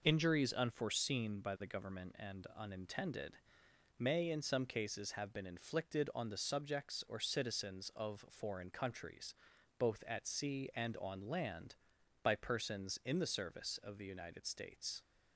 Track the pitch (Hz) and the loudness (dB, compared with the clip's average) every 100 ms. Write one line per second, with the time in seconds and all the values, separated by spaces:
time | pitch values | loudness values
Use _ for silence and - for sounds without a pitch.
0 | 156 156 165 156 127 - 123 - 107 - | 8 6 6 6 4 4 0 2 2 2
1 | - 135 110 101 98 95 98 98 98 92 | 2 2 0 -2 -2 -2 -2 -4 -4 -6
2 | 92 - 104 95 90 - 107 92 92 - | -6 -8 -8 -8 -10 -8 -6 -6 -4 -2
3 | 185 107 71 - - - - - _ - | 0 -2 -6 -10 -20 -20 -20 -20 _ 0
4 | 120 165 170 156 - 131 127 117 104 - | 4 4 2 0 2 2 2 0 0 -2
5 | 101 - 104 107 92 87 - 160 - 151 | -4 -4 -4 -4 -6 -8 -2 -2 0 0
6 | 143 - 117 101 - 147 147 143 - - | 2 0 -2 -2 0 0 0 -2 -2 -6
7 | - 110 - 151 120 - 104 95 95 - | -4 -2 2 2 2 0 -2 -6 -8 -4
8 | 107 104 - - 107 92 90 - 127 - | -4 -4 -12 -4 -2 -2 -4 -2 -2 -2
9 | - - - - - - _ _ 120 107 | -10 -8 -12 -12 -20 -20 _ _ 4 4
10 | - 113 - - 143 135 135 120 117 107 | -4 -4 -2 -2 0 -2 -2 0 0 0
11 | 95 95 101 175 135 85 90 - _ _ | -4 -4 -2 0 0 -4 -10 -16 _ _
12 | _ _ 117 107 - 117 - 101 95 - | _ _ 4 4 2 0 2 -2 -2 -4
13 | 127 165 165 - 90 - - - 101 104 | 0 2 2 2 -2 -4 -4 -4 -6 -8
14 | 98 92 85 87 - - 92 - - - | -6 -6 -8 -6 -6 -4 -6 -4 -6 -6
15 | _ _ _ | _ _ _